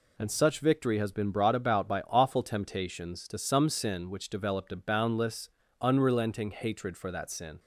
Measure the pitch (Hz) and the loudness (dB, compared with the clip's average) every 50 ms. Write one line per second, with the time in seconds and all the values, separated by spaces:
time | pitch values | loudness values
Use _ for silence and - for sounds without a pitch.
0 | _ _ _ - 107 104 - - 156 156 139 - 139 156 156 - - 123 107 104 | _ _ _ -8 -6 -4 0 2 2 2 2 2 2 2 2 2 2 0 0 0
1 | 104 101 - 107 104 101 92 104 101 107 120 123 123 120 110 101 92 98 98 98 | 0 -2 -2 -2 -2 0 2 4 4 4 4 4 2 2 2 2 2 0 -2 -4
2 | - - - 123 131 131 - 131 120 - 117 104 98 - - 98 92 90 - - | -2 4 4 4 4 6 2 -2 0 0 -4 -4 -4 -4 -4 -4 -4 -4 -6 -8
3 | 87 87 87 - - - - 107 - - 135 139 151 156 - - - 110 95 90 | -8 -8 -8 -10 -10 -10 -10 -8 -2 2 4 4 4 2 0 -2 -2 -2 -2 -2
4 | 87 90 98 95 - - - 98 101 101 98 95 92 - 98 90 - - 107 107 | -4 -6 -8 -10 -8 -8 -6 -4 -2 -2 -2 -2 -4 -6 -12 -8 -2 -2 0 0
5 | 113 117 113 110 117 113 113 - - - _ _ _ _ _ _ - 127 131 135 | 2 0 0 0 -2 -2 -4 -10 -14 -16 _ _ _ _ _ _ 2 4 4 6
6 | 131 131 127 120 113 113 107 120 107 107 - - - 113 107 - - 95 85 - | 4 4 4 4 2 0 -2 -4 -6 -6 -6 -6 -6 -6 -6 -4 -8 -8 -8 -6
7 | - 92 90 82 78 - - - 87 80 76 78 _ | -8 -6 -6 -6 -8 -8 -10 -12 -12 -12 -14 -14 _